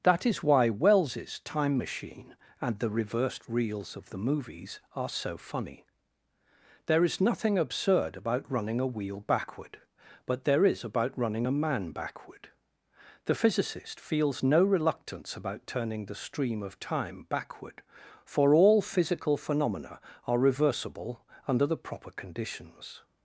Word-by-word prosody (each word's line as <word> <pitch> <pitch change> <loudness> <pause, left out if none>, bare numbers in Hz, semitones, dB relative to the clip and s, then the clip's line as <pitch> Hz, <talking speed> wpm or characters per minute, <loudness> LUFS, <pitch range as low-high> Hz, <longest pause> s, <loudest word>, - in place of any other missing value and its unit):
That 180 +2 +5
is 235 -4 +2
why 140 -5 +6
Wells's 175 - +3
Time 145 -2 0
Machine" 125 - -6 0.2
and 115 -4 -2
the 115 - 0
reversed 115 +4 -2
reels 110 -4 -3
of - - -16
the - - -8
movies 115 - -4 0.2
are - - -3
so - - -4
funny. - - -8 1.0
There 160 +2 +5
is 175 - +1
nothing 215 0 +2
absurd 180 +3 +2
about 125 +5 -3
running 115 -1 -1
a 130 - +1
wheel 100 -4 -6
backward 105 - -3 0.5
but 125 +1 -2
there 145 +5 +4
is 195 - +3
about 115 +3 -2
running 115 0 -1
a 125 - 0
man 140 - -1
backward. - - -11 0.8
The - - +3
physicist - - 0
feels 150 -4 -1
no 155 +7 +6
reluctance 175 -5 0
about - - -8
turning 110 -4 -4
the 105 - -9
stream 120 -5 -3
of 100 -1 -10
time - - -4
backward - - -7 0.4
for 145 +1 +4
all 205 +6 +8
physical 170 -6 0
phenomena 120 - -2 0.3
are 120 0 +2
reversible 130 -3 +1 0.2
under 135 +1 +3
the 165 +2 -1
proper - - -11
conditions. - - -9
130 Hz, 140 wpm, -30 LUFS, 115-155 Hz, 1.0 s, all